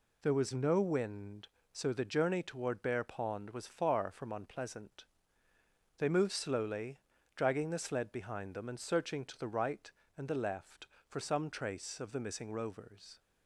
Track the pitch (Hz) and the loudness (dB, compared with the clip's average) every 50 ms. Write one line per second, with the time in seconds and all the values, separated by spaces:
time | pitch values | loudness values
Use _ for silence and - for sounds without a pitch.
0 | _ _ _ _ - 151 139 135 131 - 131 127 131 147 165 190 202 180 156 131 | _ _ _ _ 0 2 4 4 2 2 0 0 4 4 6 4 4 4 2 2
1 | 117 104 104 101 101 101 104 104 - _ _ _ _ _ _ - - 143 123 120 | 0 0 -4 -8 -8 -10 -10 -12 -14 _ _ _ _ _ _ -2 -2 0 0 0
2 | 123 104 - 151 160 175 185 180 160 - - 131 123 123 120 101 - 127 123 120 | -2 2 2 4 4 4 2 0 -2 -4 -6 -2 0 0 0 0 2 2 2 2
3 | 117 - - - 117 110 107 104 104 104 117 101 - - - - 175 160 135 110 | 0 -2 -4 -2 -2 -2 -2 -2 -6 -8 -8 -8 -10 -10 -4 0 4 4 6 4
4 | 98 95 - - 131 117 107 107 98 - - 135 127 117 - 110 107 - _ - | 4 0 -4 -8 -6 -6 -6 -6 -8 -8 -6 -6 -6 -6 -8 -12 -14 -14 _ -20
5 | - _ _ _ _ _ _ _ _ _ _ _ _ _ _ _ _ _ _ - | -20 _ _ _ _ _ _ _ _ _ _ _ _ _ _ _ _ _ _ 0
6 | 151 143 165 180 202 190 - - - 156 131 117 110 107 107 104 110 123 139 _ | 2 4 6 6 4 4 2 -4 0 2 2 2 2 0 0 -2 -4 -6 -8 _
7 | _ _ _ _ _ _ _ - 151 131 131 143 151 160 170 160 - - 147 127 | _ _ _ _ _ _ _ 2 4 4 4 4 2 0 -2 -2 -2 0 0 0
8 | 120 107 - 123 95 113 113 101 98 98 92 104 107 120 123 123 - - 175 170 | 0 0 -4 -8 -6 -4 -6 -4 -4 -4 -6 -6 -6 -6 -8 -8 0 2 2 2
9 | 156 - 160 143 127 - - - 135 113 107 113 113 135 147 - - - _ _ | 4 2 -4 -4 -4 -6 -6 -6 -6 0 2 2 2 2 0 -4 -10 -20 _ _
10 | _ _ _ - 139 135 156 135 113 101 95 95 - - - - - _ _ - | _ _ _ -10 -4 0 0 2 2 2 0 -2 -6 -14 -20 -20 -20 _ _ -20
11 | _ _ - 143 - - 151 147 156 151 - - 135 107 95 87 - - - - | _ _ -8 -6 -2 0 0 0 0 -2 -4 -2 -2 -2 -2 -4 -8 -10 -8 -8
12 | 131 107 117 135 117 104 95 - 120 107 107 113 113 110 95 107 - - 104 101 | -8 -6 -4 -4 -4 -4 -6 -6 -6 -4 -2 -2 -2 -4 -6 -10 -16 -16 -20 -20
13 | - - - _ _ _ _ _ _ | -18 -20 -20 _ _ _ _ _ _